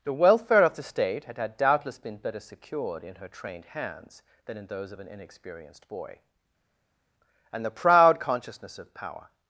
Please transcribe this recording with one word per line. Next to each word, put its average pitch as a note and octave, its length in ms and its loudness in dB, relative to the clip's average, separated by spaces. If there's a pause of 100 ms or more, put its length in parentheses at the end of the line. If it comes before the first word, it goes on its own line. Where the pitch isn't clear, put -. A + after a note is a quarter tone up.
The C#3+ 100 -6
welfare G#3 500 6
of D#3+ 120 2
the D3+ 60 -12
state A#2 440 -4
had - 120 -14
had A2 200 -8
doubtless C#3 420 2
been G#2+ 180 -12
better A2 220 -8
secured G2+ 640 -10
in F2+ 120 -16
her F#2 120 -16
trained F2+ 400 -14
hands G2 580 -14 (220)
than A2+ 120 -12
in G2+ 100 -14
those G2 260 -10
of G2 80 -16
an G2 80 -16
inexperienced E2 800 -18
boy. E2 320 -14 (1300)
And A2+ 120 -8
the A2 60 -4
proud E3+ 500 6
consciousness - 580 -8
of F2+ 160 -20
power! D#2+ 340 -16 (220)